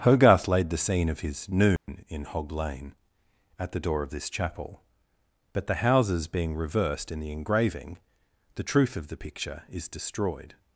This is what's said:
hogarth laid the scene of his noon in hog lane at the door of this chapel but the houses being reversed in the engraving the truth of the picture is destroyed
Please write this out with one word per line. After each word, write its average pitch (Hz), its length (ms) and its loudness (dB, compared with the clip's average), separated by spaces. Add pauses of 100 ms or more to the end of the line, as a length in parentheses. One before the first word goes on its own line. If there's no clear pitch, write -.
hogarth 123 460 8
laid 92 240 2
the 85 80 -2
scene 90 300 2
of 78 100 -4
his - 280 -6
noon 92 600 2
in 76 160 -8
hog 76 320 -6
lane 71 420 -6 (640)
at 90 140 -6
the 85 100 -4
door 78 200 0
of 69 100 -6
this 73 180 -8
chapel - 560 -8 (680)
but 95 160 -6
the 95 160 -2
houses 107 420 2
being 82 300 -4
reversed 80 560 -2
in 78 80 -8
the 76 140 -8
engraving 98 640 -2 (560)
the 92 100 -8
truth 139 320 2
of 76 120 -6
the 76 100 -10
picture - 500 -10
is 87 200 -10
destroyed 80 680 -6 (220)